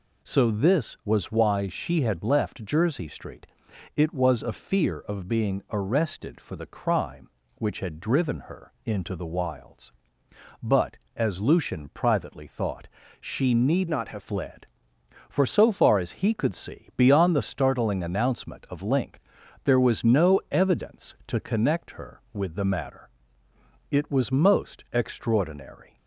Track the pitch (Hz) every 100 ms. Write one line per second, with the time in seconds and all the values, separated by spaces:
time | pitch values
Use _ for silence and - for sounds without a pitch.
0 | _ _ - 139 120 107 147 185 - -
1 | 104 107 - 110 107 101 101 - - 170
2 | 120 90 104 143 110 - 107 151 170 147
3 | 80 - - 64 - _ _ - - -
4 | 156 143 127 120 117 - - 196 131 76
5 | - 101 90 113 107 98 - 107 98 131
6 | 160 - 69 62 - 85 82 - - 165
7 | 71 - - _ _ _ 110 - 92 78
8 | 107 139 160 80 - 71 62 _ - 104
9 | 90 87 85 87 87 69 60 - - _
10 | _ _ _ - - - 113 131 73 -
11 | _ - 110 92 110 170 - 85 73 -
12 | 120 107 78 - 76 - 90 67 - _
13 | - _ - - 131 117 127 180 170 139
14 | 113 107 - 101 71 - - _ _ _
15 | _ - - - 135 - 226 202 139 101
16 | 87 - 202 220 123 - - - - -
17 | 127 143 180 156 - - 135 127 113 98
18 | 87 92 127 123 - 65 - 82 98 135
19 | - - _ _ - - - 131 127 113
20 | 117 131 180 190 _ 156 190 135 - -
21 | - - - 117 - 110 120 165 - -
22 | 62 - _ 101 95 80 98 90 67 -
23 | - _ _ _ _ _ _ _ _ 143
24 | 147 139 120 131 185 196 - - - 120
25 | - - 120 110 80 73 67 - - _